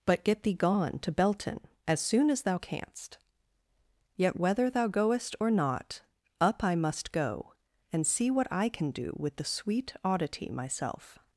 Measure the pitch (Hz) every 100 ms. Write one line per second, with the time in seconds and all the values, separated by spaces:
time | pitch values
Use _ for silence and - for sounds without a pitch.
0 | - 180 - 214 214 175 170 196 170 -
1 | - 156 190 202 - - - _ - 156
2 | - 226 302 269 202 180 - - - -
3 | - - _ _ _ _ _ _ _ _
4 | _ - 185 - 175 202 254 247 233 202
5 | 214 240 - - 226 214 139 127 - -
6 | _ _ _ _ 180 - 196 175 156 -
7 | - 165 135 104 - _ _ _ _ 160
8 | 156 - 240 262 254 180 226 - 151 135
9 | 123 - 147 - 147 - - 226 262 -
10 | 185 190 156 - - 127 131 - 131 -
11 | - - _